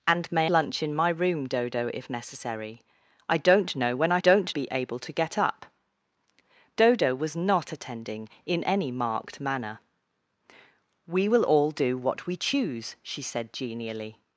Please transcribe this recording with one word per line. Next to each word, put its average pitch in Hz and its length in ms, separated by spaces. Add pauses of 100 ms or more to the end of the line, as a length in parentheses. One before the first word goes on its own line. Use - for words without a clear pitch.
And 170 240
may 165 200
lunch 165 340
in 151 100
my 165 160
room, 165 380
Dodo, 120 460
if - 160
necessary? 113 720 (480)
I 165 80
don't 185 380
know 123 200
when 160 160
I 180 80
don't 180 380
be 143 220
able 127 280
to - 120
get 160 260
up." - 280 (1120)
Dodo 220 380
was 147 220
not 180 360
attending 110 580 (160)
in - 180
any 185 280
marked 117 480
manner. 127 400 (1300)
"We 185 220
will 226 160
all 151 280
do 127 260
what 127 280
we 180 120
choose," 156 680
she - 180
said 117 320
genially. 113 680 (180)